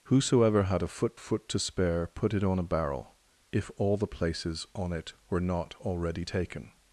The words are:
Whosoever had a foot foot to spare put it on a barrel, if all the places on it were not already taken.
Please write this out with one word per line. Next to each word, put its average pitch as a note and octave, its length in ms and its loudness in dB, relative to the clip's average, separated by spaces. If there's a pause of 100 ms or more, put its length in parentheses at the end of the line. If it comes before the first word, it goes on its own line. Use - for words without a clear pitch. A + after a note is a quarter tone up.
Whosoever A2+ 580 6
had F#2 180 2
a F2 60 -2
foot - 320 -4
foot - 340 -4
to G2+ 100 -2
spare E2+ 480 0
put - 260 -2
it G2+ 100 0
on F#2+ 160 2
a F2+ 40 -2
barrel, D2+ 540 -4 (360)
if - 240 -2
all G2+ 200 2
the G2+ 100 0
places E2 680 -4
on F2+ 180 -4
it D#2+ 200 -8 (160)
were F2+ 120 0
not F2+ 400 -2
already E2+ 440 -4
taken. E2+ 500 -6 (200)